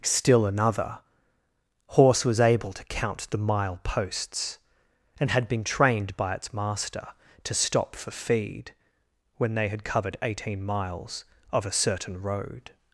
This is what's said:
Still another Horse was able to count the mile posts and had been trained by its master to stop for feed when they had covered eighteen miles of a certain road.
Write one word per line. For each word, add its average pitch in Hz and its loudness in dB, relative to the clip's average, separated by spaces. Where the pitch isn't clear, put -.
Still 117 4
another 101 0
Horse 131 6
was 113 2
able 117 4
to - -14
count - -6
the - -2
mile 101 0
posts - -4
and 143 2
had 123 0
been 113 -2
trained 107 2
by 95 -2
its - -10
master 104 -4
to - -6
stop - 0
for - -12
feed 113 -4
when 113 0
they 110 0
had 107 -6
covered 101 -2
eighteen 104 -4
miles 98 -6
of 110 0
a 98 -4
certain 92 -2
road. 101 -6